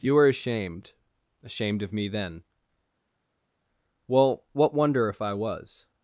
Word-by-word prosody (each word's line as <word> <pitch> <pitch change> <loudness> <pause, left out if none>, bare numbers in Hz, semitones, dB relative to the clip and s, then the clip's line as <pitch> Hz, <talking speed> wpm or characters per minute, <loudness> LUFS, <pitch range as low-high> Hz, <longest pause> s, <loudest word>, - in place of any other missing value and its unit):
"You 135 +3 +3
were 145 -1 +8
ashamed 110 -9 -3 0.5
ashamed 105 0 -3
of 100 - -8
me, 105 -1 -2
then." 95 -5 -6 1.6
"Well, 130 0 +3
what 150 +1 +3
wonder 145 -7 +2
if 100 - -12
I 105 -1 -3
was?" 110 +3 -7
110 Hz, 130 wpm, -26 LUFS, 100-135 Hz, 1.6 s, were